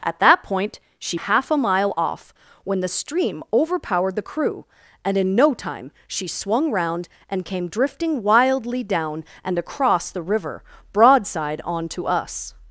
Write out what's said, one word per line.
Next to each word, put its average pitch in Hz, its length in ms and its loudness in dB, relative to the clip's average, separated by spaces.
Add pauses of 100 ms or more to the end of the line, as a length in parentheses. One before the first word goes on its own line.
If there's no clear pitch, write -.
At - 160 -4
that 277 240 6
point 196 360 -4 (200)
she - 200 -6
half 180 360 0
a 214 60 4
mile 202 400 2
off, 160 360 -4 (320)
when 196 160 0
the 180 80 -2
stream 220 540 -4 (100)
overpowered 214 680 0
the 202 60 -2
crew 247 440 -4 (380)
and 196 140 0
in 190 160 2
no 269 200 4
time 135 360 -8 (160)
she - 220 -8
swung 254 420 -2
round 175 380 -2 (200)
and 185 160 -4
came 180 240 -4
drifting 277 540 -2
wildly 247 600 2
down 160 400 -2 (200)
and 180 140 -2
across 175 520 0
the 180 120 -6
river, 160 400 -4 (300)
broadside 196 720 4
on 165 260 -4
to - 160 -6
us. - 480 -4 (160)